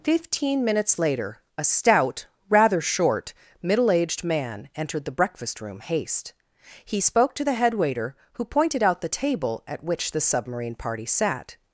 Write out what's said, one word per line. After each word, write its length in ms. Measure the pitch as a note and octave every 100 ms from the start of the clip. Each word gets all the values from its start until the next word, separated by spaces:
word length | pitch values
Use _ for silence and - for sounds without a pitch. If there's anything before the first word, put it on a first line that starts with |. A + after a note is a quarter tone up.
Fifteen 600 | - E4 - - C#4+ C#4
minutes 320 | A#3 G#3+ G#3 -
later 440 | D#3+ B2+ G2+ - _ -
a 40 |
stout, 640 | D3+ - A#3 F#3+ C3 - - _ _
rather 320 | G#3 A3 F3+
short, 540 | D3 - E3 G#2+ - - - _
middle 300 | F3 G#3+ A#3+
aged 320 | E3+ E3+ -
man 460 | E3+ D#3+ B2+ G#2 C#3+
entered 300 | - D3+ D#3
the 60 | C#3
breakfast 500 | C3 F#3 - A#2+ -
room 180 | G#2+ F#2+
haste. 540 | - D#3+ A2+ - - _ _ _ - -
He 160 | - G3+
spoke 360 | - A#3 C4+
to 80 | -
the 80 | D4
head 220 | A#3 A#3+
waiter, 400 | A3 D3+ B2 A#2 - _
who 120 | -
pointed 360 | - C#4+ D#4+ B3+
out 200 | G#3 F3
the 80 | E3
table 540 | - C#4+ A#3 B2+ A2+ -
at 160 | D3
which 280 | D#3+ E3+ -
the 100 | D#3
submarine 520 | - C3 A#2+ A#2+ A#2+
party 300 | A#2 A#2+ A2+
sat. 540 | A#2 - G#3 C3 - - _